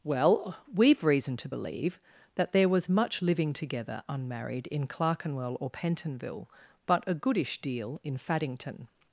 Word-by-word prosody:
Well, 150 +6 +3 0.2
we've 230 - +7
reason 140 -4 +3
to - - -7
believe, - - -5 0.4
that - - 0
there 190 -1 +7
was 180 -1 +2
much 210 +2 +2
living 170 -4 +2
together 120 -6 -5
unmarried 125 -3 -6
in 145 -2 -3
Clerkenwell 140 -6 -2
or 135 - -5
Pentonville, 160 -4 -5 0.4
but 180 -1 +4
a 185 - 0
goodish 260 - 0
deal 125 +1 -5
in 140 -3 -4
Faddington. 145 -3 -4
150 Hz, 145 wpm, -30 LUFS, 130-175 Hz, 0.4 s, we've